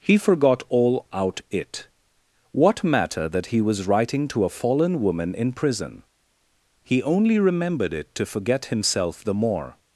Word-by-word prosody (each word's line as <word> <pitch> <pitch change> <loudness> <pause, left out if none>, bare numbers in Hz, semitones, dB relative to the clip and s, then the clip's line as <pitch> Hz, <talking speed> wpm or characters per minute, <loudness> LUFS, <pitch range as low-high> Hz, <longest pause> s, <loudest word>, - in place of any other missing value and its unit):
He 205 +1 +6
forgot 150 - +4
all 125 0 +2
out 95 -1 -3
it. - - -6 0.7
What - - +4
matter 80 +1 0
that 90 +1 -3
he 115 -2 +1
was 105 -3 -1
writing 115 +8 +1
to - - 0
a - - +1
fallen 155 +8 0
woman 85 +1 -1
in 125 +2 -2
prison? 125 -4 -3 0.8
He 125 0 0
only 210 +9 +3
remembered 175 -4 +1
it 75 -2 -8
to - - -2
forget 125 +6 -2
himself 100 -6 -1
the 100 - -2
more. 100 - -2
120 Hz, 155 wpm, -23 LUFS, 100-150 Hz, 0.8 s, He